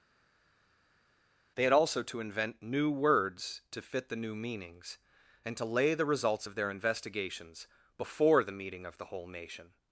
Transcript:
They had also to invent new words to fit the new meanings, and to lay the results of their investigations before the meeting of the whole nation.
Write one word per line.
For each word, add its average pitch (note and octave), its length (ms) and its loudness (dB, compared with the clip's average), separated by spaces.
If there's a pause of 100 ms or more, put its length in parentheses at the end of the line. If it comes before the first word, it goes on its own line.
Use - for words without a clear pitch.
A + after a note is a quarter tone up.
(1500)
They B2+ 100 2
had C3 80 6
also C#3 300 6
to A#2 180 -6
invent A2 420 -4
new C#3+ 280 0
words C3+ 720 2 (100)
to - 120 -10
fit - 260 -6
the A2+ 80 -6
new A2+ 180 -6
meanings, G2+ 640 -10 (460)
and A#2 120 -6
to A#2+ 80 -4
lay B2+ 280 4
the D#3 140 0
results B2 420 0
of G#2 80 -12
their G2+ 160 0
investigations G2 960 -4 (300)
before D3+ 480 6
the G2 80 -6
meeting F#2+ 320 -10
of E2+ 140 -12
the F#2 80 -10
whole F2+ 220 -10
nation. E2+ 460 -14 (180)